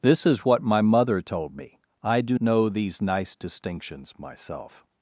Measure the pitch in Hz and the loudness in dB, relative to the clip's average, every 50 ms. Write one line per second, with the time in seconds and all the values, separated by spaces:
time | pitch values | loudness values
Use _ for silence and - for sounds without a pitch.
0 | - 127 160 - - 175 139 107 - 127 123 123 113 110 107 107 107 107 113 117 | 6 4 4 4 4 2 2 2 4 2 2 2 4 2 2 4 4 6 4 4
1 | 123 123 104 92 87 - 101 85 78 69 67 71 - - _ _ _ _ _ _ | 4 2 0 -2 -2 -6 -6 -6 -6 -8 -10 -16 -18 -18 _ _ _ _ _ _
2 | - 110 117 123 120 117 123 113 117 113 113 113 110 110 98 107 107 95 87 - | -4 0 0 0 0 -2 -2 0 0 2 2 2 2 2 0 -2 -4 -4 -4 -4
3 | 107 95 92 95 95 - - _ - 90 - - - 95 87 85 - - 78 67 | -2 -2 -2 -2 -4 -8 -12 _ -12 -12 -12 -10 -10 -10 -10 -10 -12 -14 -16 -16
4 | 67 - - - 73 67 - - - - 85 69 - - - - _ _ _ _ | -18 -20 -18 -16 -16 -16 -16 -16 -14 -12 -12 -12 -12 -16 -20 -20 _ _ _ _